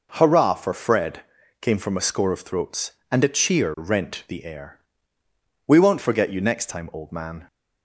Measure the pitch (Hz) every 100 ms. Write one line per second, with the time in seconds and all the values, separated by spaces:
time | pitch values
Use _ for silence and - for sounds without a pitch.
0 | _ - 160 165 113 90 - 90 - 110
1 | 82 - _ _ _ _ - 104 107 95
2 | - - 95 92 - 90 78 - - _
3 | _ 131 143 - - 175 90 78 85 104
4 | 80 - - 90 82 76 78 - _ _
5 | _ _ _ _ _ _ - 156 196 170
6 | - 110 98 95 101 - - 87 82 80
7 | 78 82 80 82 80 _ _ _